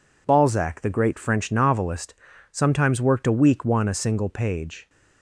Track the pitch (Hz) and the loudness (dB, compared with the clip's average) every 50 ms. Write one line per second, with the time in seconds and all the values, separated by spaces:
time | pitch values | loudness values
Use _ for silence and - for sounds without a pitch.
0 | _ _ _ _ _ - 139 147 147 135 110 107 82 80 - - - 107 98 113 | _ _ _ _ _ 2 4 4 4 4 2 0 -2 -2 -6 -6 -6 -4 0 0
1 | 113 113 - - - - 110 107 - - 107 113 127 139 131 107 92 85 85 87 | 0 0 -2 -4 -4 -2 -2 -2 -2 -2 0 0 2 2 0 0 -2 -4 -6 -8
2 | - - - _ - - - - - _ _ - 147 147 143 151 147 135 131 117 | -10 -14 -18 _ -20 -20 -20 -20 -20 _ _ -2 0 0 2 2 0 0 0 0
3 | 123 131 135 120 - 127 113 117 143 147 127 - - 117 117 113 104 104 98 - | 0 0 0 0 0 0 2 4 4 4 4 2 0 -2 0 0 0 -2 -2 -2
4 | - 113 110 104 107 98 _ - 117 107 92 82 80 80 - - - _ _ _ | -2 -2 -2 -2 -2 -4 _ -6 -4 -4 -4 -6 -8 -10 -12 -18 -20 _ _ _
5 | _ _ _ _ | _ _ _ _